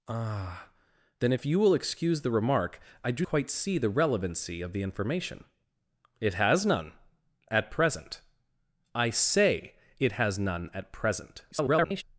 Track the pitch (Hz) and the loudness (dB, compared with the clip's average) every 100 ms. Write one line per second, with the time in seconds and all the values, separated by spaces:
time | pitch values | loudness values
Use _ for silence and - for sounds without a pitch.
0 | - 113 113 104 92 87 - _ _ _ | -6 -6 -4 -4 -6 -10 -16 _ _ _
1 | _ _ 120 127 143 175 208 156 - - | _ _ 2 2 2 4 6 4 0 -2
2 | 165 160 131 113 113 131 90 - - - | 0 0 2 2 4 2 0 -6 -20 -8
3 | 127 123 180 151 139 - - 175 113 101 | -6 -2 0 0 0 -6 -2 0 0 2
4 | 160 110 90 80 - 85 87 98 98 - | 2 0 -2 -6 -8 -8 -6 -4 -4 -4
5 | 104 175 - - - _ _ _ _ _ | -4 -4 -6 -12 -18 _ _ _ _ _
6 | _ _ 107 90 104 170 208 120 78 - | _ _ -2 2 2 4 2 -2 -4 -16
7 | - _ _ _ _ 110 - - 160 156 | -20 _ _ _ _ -2 -2 0 0 0
8 | - - _ _ _ _ _ _ _ 120 | -12 -20 _ _ _ _ _ _ _ -2
9 | 120 107 - 196 202 - - _ _ _ | 0 0 2 4 4 2 -4 _ _ _
10 | 131 - 107 98 98 85 85 95 - - | 0 2 -2 0 -2 -2 -6 -10 -12 -4
11 | 110 98 71 - _ - 135 160 165 190 | -2 -2 -8 -20 _ -4 2 2 2 -2
12 | - | -8